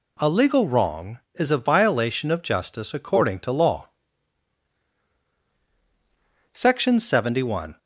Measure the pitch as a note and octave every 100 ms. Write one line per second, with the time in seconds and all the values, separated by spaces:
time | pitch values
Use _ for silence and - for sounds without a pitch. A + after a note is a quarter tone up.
0 | _ - D3+ F3+ C#4 C#4 F3+ B2 F2+ D#2
1 | F#2 A#2 _ - D3 D3 A#2 D#3+ G#3+ C3+
2 | A#2 - D3 E3+ - F#2+ - - G#2+ D3
3 | - A#3 C3+ F#2 - C3+ E3 D#2 - _
4 | _ _ _ _ _ _ _ _ _ _
5 | _ _ _ _ _ _ _ _ _ _
6 | _ _ _ _ _ - B3+ B3+ B3+ A#3
7 | - B2+ A2+ B2 B2+ G2 D#2+ -